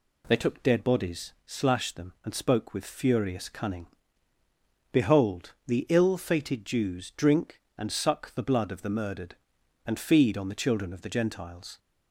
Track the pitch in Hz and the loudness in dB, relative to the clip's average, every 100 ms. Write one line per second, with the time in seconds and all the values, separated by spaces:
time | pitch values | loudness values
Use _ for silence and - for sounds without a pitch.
0 | _ _ - 117 156 - - 113 127 127 | _ _ 0 0 0 0 0 2 2 0
1 | 90 85 - _ _ - 139 123 - - | -2 -8 -14 _ _ -2 0 0 -4 -10
2 | 90 _ - - - 117 - 98 - - | -16 _ -10 -4 2 2 0 -10 -10 -2
3 | 135 120 98 90 - - 110 90 85 _ | 2 2 0 -6 -12 -8 -8 -8 -14 _
4 | _ _ _ _ _ _ _ _ _ 127 | _ _ _ _ _ _ _ _ _ 0
5 | 113 151 110 90 - _ - 120 - 170 | 6 6 6 -2 -14 _ -2 -2 2 4
6 | 185 185 - 165 - 123 101 123 101 90 | 4 0 -2 -2 -2 -8 -2 -2 -2 -4
7 | - - 147 151 - - _ - 107 - | -14 2 4 4 0 -16 _ -10 -6 -2
8 | 160 147 - - 117 127 98 95 104 107 | -2 -2 -6 -6 0 0 0 -6 -4 -4
9 | 104 95 87 - _ _ _ _ - 110 | -4 -8 -12 -16 _ _ _ _ -6 -6
10 | - 165 127 101 95 104 139 110 92 90 | 4 4 4 2 -6 -4 -2 -2 -4 -8
11 | 101 120 110 - 85 87 - - _ _ | -4 -2 -2 -4 -12 -14 -18 -20 _ _
12 | _ | _